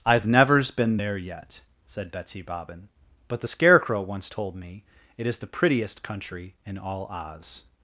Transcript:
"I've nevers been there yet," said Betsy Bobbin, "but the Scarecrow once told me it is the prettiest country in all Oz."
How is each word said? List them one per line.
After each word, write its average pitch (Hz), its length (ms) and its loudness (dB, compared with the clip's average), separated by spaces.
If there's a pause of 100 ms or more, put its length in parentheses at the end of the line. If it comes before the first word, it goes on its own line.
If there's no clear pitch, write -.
"I've 117 200 6
nevers 135 460 6
been 113 260 2
there 101 220 -2
yet," 90 440 -12 (240)
said 90 260 -10
Betsy 92 320 -10
Bobbin, 87 460 -10 (380)
"but 120 140 -4
the 117 80 -4
Scarecrow 160 540 6
once 95 280 -8
told 98 280 -6
me 92 300 -14 (320)
it 117 100 -4
is 120 120 -2
the 101 80 -12
prettiest 127 560 0
country 92 520 -10 (100)
in 98 120 -8
all 95 340 -8
Oz." 85 540 -12 (180)